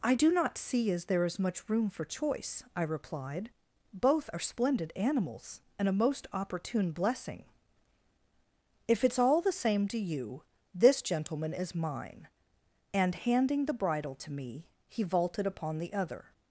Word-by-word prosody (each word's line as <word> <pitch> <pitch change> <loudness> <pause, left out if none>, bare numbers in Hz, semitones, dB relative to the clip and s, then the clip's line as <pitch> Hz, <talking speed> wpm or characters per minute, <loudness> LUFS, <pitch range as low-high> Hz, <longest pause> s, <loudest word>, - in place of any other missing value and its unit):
"I 250 +3 +5
do 305 +6 +6
not 345 -1 +2
see 235 -5 0
as 175 -1 -3
there 180 -3 +3
is 175 +3 -3
much 185 +1 -2
room 220 -1 +2
for 165 -4 -6
choice," 285 - -3
I 175 - -2
replied; 155 - -5 0.4
"both 275 +10 +3
are 170 - -5
splendid 240 - 0
animals, 230 - -2 0.2
and 200 0 +2
a 195 +3 +2
most 275 +3 +1
opportune 190 0 -2
blessing." 205 +10 -3 1.4
"If 230 +2 +3
it's 255 0 +3
all 270 +7 +6
the 390 - +2
same 210 - +1
to 230 - -3
you, 145 - -5 0.3
this 245 +9 +7
gentleman 155 -2 -3
is 180 -1 -5
mine;" 160 -4 -5 0.6
and 185 -2 +3
handing 260 +6 +2
the 300 - -1
bridle 155 - -2
to - - -10
me, 140 +2 -9 0.2
he 230 - -3
vaulted 180 +2 0
upon 155 -5 -4
the 170 +4 -6
other. 195 -3 -4
195 Hz, 160 wpm, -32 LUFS, 165-245 Hz, 1.4 s, this